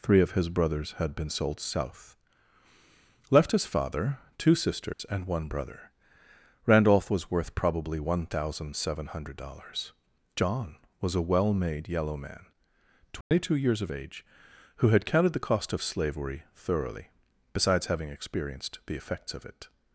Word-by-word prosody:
Three 100 -2 +7
of 90 - +2
his 90 -3 +1
brothers 80 -3 0
had 80 -4 -3
been 75 0 -6
sold - - -2
South. - - -5 1.1
Left - - +8
his - - +3
father, 135 +4 -1 0.2
two 165 +1 +7
sisters 170 - -3
and 95 -2 -5
one 80 -4 -3
brother. 70 -4 -8 0.7
Randolph 105 -4 +7
was 95 -5 -1
worth 85 -3 -1
probably 80 -2 -1
one 85 +3 -1
thousand 75 -1 -5
seven 75 -1 -3
hundred 75 -3 -10
dollars. - - -8 0.4
John 100 - -1 0.2
was 95 0 -1
a 85 -2 0
well 95 +3 +4
made 80 -5 -2
yellow 80 -3 -2
man, 70 -1 -12 0.7
twenty 165 +3 +1
two 165 - 0
years 125 -6 +2
of 100 - -4
age, 70 -1 -9 0.5
who 120 - +5
had 105 -2 +5
counted 165 +2 +4
the 160 - -4
cost 110 -3 0
of - - -2
slavery 70 -2 -3
thoroughly, - - -4 0.5
besides - - +3
having 80 -4 -2
experienced 70 -1 -7
the - - -5
effects - - -7
of - - -12
it. - - -16
85 Hz, 155 wpm, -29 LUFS, 75-100 Hz, 1.1 s, Left